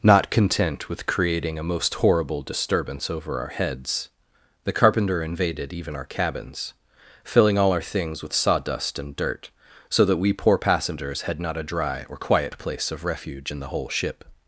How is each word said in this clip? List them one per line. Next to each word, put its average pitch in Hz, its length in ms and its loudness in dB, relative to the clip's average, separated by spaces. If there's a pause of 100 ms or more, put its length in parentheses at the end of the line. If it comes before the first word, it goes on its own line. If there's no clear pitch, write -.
Not 101 280 6
content 92 580 2
with - 160 -8
creating 82 540 0
a 78 40 -6
most 85 320 -2
horrible 80 460 2
disturbance 73 640 -4
over 76 320 -4
our 62 100 -6
heads, 67 600 -4 (540)
the 98 100 -2
carpenter 101 480 4
invaded 82 520 -4
even 80 220 -6
our 67 100 -8
cabins, 69 680 -6 (500)
filling 107 360 6
all 98 120 6
our 85 120 2
things 82 400 -4
with 78 100 -8
sawdust 76 640 0
and 71 180 -8
dirt, - 360 -4 (380)
so - 160 4
that 92 120 2
we 98 160 2
poor 101 240 4
passengers 78 680 -2
had 82 160 -4
not 80 200 -4
a 80 60 -6
dry 76 440 -4
or 65 80 -12
quiet - 400 0
place - 340 -6
of 80 140 -8
refuge 73 480 -6
in 73 80 -6
the 67 100 -8
whole 69 200 -4
ship. - 340 -4 (240)